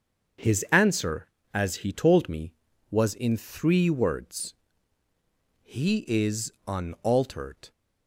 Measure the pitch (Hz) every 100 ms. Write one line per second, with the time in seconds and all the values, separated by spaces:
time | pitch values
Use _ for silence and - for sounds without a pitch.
0 | _ _ _ _ 113 104 - 170 208 -
1 | 85 76 - _ _ 101 98 - 101 -
2 | 160 175 - 78 82 _ _ _ _ 104
3 | 110 - 120 113 - - 151 180 175 139
4 | 98 67 - - - _ _ _ _ _
5 | _ _ _ _ _ _ _ 113 170 214
6 | - 110 107 107 113 _ - 95 87 92
7 | 107 123 131 - 67 65 - _ _ _